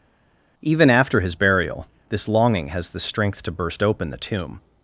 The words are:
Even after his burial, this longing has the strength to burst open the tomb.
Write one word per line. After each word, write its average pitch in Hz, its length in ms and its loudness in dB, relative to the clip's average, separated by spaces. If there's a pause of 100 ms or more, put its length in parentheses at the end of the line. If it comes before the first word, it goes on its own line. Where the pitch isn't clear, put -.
(640)
Even 156 260 4
after 123 320 4
his 87 140 -2
burial, 92 540 0 (240)
this 107 180 -4
longing 107 400 2
has 85 220 -8
the 90 100 -8
strength - 420 -4
to 90 80 -6
burst 85 320 -6
open 101 280 -2
the 62 60 -10
tomb. 82 440 -8 (220)